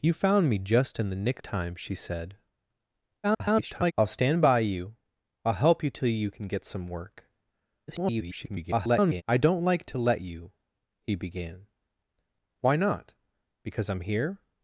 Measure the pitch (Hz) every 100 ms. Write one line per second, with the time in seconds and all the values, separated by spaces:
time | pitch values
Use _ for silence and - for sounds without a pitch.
0 | 156 165 190 202 160 104 95 113 131 -
1 | 101 95 104 131 - 98 87 87 - 95
2 | - 85 85 95 _ _ _ _ _ _
3 | _ _ 202 214 - 220 - - 175 -
4 | 107 - 127 170 147 123 107 92 92 -
5 | _ _ _ _ 117 98 147 170 147 -
6 | 127 110 104 - 101 98 - 95 90 87
7 | 87 - _ _ _ _ _ _ - -
8 | 180 113 87 - - 95 82 110 113 120
9 | 190 90 - 123 151 180 175 180 - 131
10 | 120 117 92 82 87 _ _ _ _ _
11 | - 95 90 92 85 87 101 _ _ _
12 | _ _ _ _ _ _ 123 151 196 104
13 | - _ _ _ _ _ - - 104 95
14 | 85 104 151 196 _ _